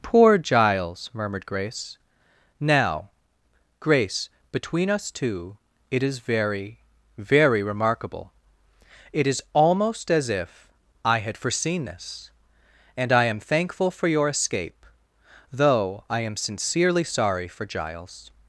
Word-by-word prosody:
"Poor 225 -3 +7
Giles!" 105 - +2
murmured 100 -4 -6
Grace. 100 +4 -7 0.6
"Now, 135 - +2 0.7
Grace, - - +1 0.2
between 175 +4 -2
us 205 0 -2
two, 100 - -6 0.3
it 130 -1 0
is 135 0 -1
very, 110 -3 -3 0.4
very 120 +1 +5
remarkable. 110 +3 -3 0.8
It 145 -3 +1
is 135 -2 0
almost 195 +10 +3
as 155 -6 +2
if 90 -6 -6 0.3
I 115 0 +4
had 110 0 -7
foreseen 160 +6 -2
this; 90 -7 -12 0.6
and 125 0 -3
I 120 -1 +7
am 110 -2 -2
thankful 175 - -1
for 180 - -3
your 150 -3 +2
escape, 145 - -2 0.7
though 125 -8 +2
I 115 - -1
am 110 -2 -5
sincerely 170 - +1
sorry 95 -9 -1
for 100 +5 -10
Giles. 85 -2 -10
115 Hz, 120 wpm, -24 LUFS, 100-155 Hz, 0.8 s, Poor